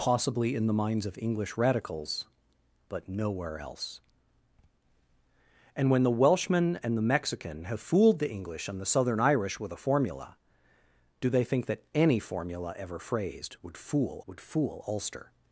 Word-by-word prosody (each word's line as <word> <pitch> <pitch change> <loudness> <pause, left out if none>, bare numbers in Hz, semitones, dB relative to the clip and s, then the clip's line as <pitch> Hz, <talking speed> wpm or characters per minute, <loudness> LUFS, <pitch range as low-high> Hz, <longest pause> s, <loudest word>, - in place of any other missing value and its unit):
Possibly 125 -1 +1
in 110 - 0
the 110 - +2
minds 105 0 0
of 100 - -6
English 110 -4 -3
Radicals, 115 -11 0 0.6
but - - -8
nowhere 95 -5 -4
else. 70 - -9 1.7
And 135 -1 +3
when 130 -1 +5
the 125 - +5
Welshman 175 +7 +4
and 115 -1 -1
the 110 - -1
Mexican 115 - -1
have 110 +3 -5
fooled 210 - +6
the 150 -1 -1
English 90 - -8
and 95 -1 -7
the - - -8
southern 120 +2 +3
Irish 120 -6 +3
with 105 -2 -7
a - - -9
formula, 135 - -1 0.8
do 125 - +1
they 125 0 +3
think 125 0 -1
that 110 - -4
any 155 -4 +5
formula 90 -3 -6
ever 90 -3 -9
phrased - - -5
would - - -15
fool - - -2
would - - -15
fool 150 -5 -3
Ulster? 105 -1 -5
115 Hz, 160 wpm, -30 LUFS, 95-130 Hz, 1.7 s, fooled